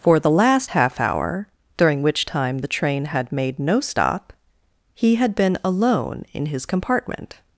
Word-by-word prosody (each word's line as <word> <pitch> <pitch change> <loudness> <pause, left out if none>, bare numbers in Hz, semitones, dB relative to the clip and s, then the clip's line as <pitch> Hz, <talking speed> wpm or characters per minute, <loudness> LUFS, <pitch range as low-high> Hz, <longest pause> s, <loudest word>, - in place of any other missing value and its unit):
For 165 -2 +6
the 155 -1 +2
last 260 +10 +4
half 125 0 +1
hour, 190 - -2 0.3
during 155 -5 +3
which 150 0 +1
time 135 -3 -3
the 140 +2 -6
train 140 -2 -1
had 130 -3 -4
made 130 -1 -3
no 175 - +1
stop, - - -2 0.6
he 230 -1 +3
had 235 -3 +1
been 190 -2 +2
alone 205 +6 0
in 145 - -5
his 135 -3 -5
compartment. 190 +7 -3
160 Hz, 165 wpm, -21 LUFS, 140-205 Hz, 0.6 s, For